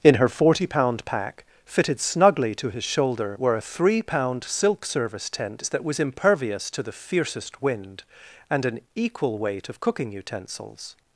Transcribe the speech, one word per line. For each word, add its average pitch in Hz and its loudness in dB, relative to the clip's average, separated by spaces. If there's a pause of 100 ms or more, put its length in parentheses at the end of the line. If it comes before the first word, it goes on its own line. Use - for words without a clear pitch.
In 143 12
her 120 4
forty 165 4
pound 123 0
pack, - -6 (200)
fitted 160 0
snugly 143 4
to 127 -4
his 113 -6
shoulder, 117 0
were 127 2
a 107 -2
three 208 0
pound 127 -2
silk - 0
service 110 -4
tent 107 -6
that 139 -2
was 151 -4
impervious 131 0
to - -6
the 110 -8
fiercest - -6
wind, 98 -4 (460)
and 143 0
an 120 -2 (160)
equal 165 -2
weight 101 -4
of - -14
cooking 156 -2
utensils. - -12 (200)